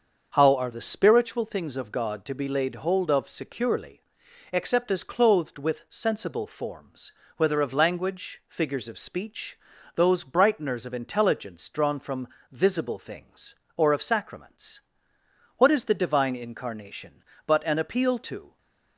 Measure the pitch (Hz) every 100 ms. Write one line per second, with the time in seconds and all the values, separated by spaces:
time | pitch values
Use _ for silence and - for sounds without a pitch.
0 | _ _ _ - 139 135 127 117 - -
1 | 202 233 233 - 214 196 160 131 110 123
2 | 113 104 - 131 139 139 131 113 147 190
3 | 170 143 - - - - 247 160 80 -
4 | _ _ _ - - 180 - 247 240 190
5 | - - 240 196 156 - 147 156 _ -
6 | 226 220 165 120 104 - 117 82 73 -
7 | - _ _ _ 156 147 139 135 165 175
8 | 185 185 - - _ - 147 135 113 101
9 | - 110 110 - - - _ - - -
10 | 180 180 139 170 214 208 147 120 120 120
11 | 120 202 208 151 98 87 - - 147 143
12 | - 131 123 - _ 120 190 170 123 104
13 | - 101 _ - - - _ - 151 147
14 | - 220 - 92 71 - - - _ _
15 | _ _ _ _ _ _ 269 294 - 180
16 | 170 147 135 127 120 117 127 110 101 -
17 | 90 _ _ - - 151 160 151 156 247
18 | 254 247 - 110 73 _ _ _ _